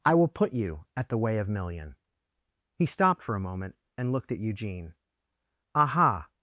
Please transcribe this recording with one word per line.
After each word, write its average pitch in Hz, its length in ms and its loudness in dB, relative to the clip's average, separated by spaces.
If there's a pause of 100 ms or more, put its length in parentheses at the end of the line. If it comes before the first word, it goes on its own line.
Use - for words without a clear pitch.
I 160 100 6
will 170 120 6
put - 260 -2
you 87 420 -4
at 127 140 -4
the 117 80 -2
way 110 220 0
of 101 100 -2
million." 87 480 -6 (800)
He 170 100 2
stopped 185 360 0
for 113 120 -4
a 98 60 -2
moment 92 340 -6 (220)
and 127 160 -2
looked 131 180 -4
at 117 80 -4
Eugene. 98 560 -6 (800)
"Aha! 143 540 4 (140)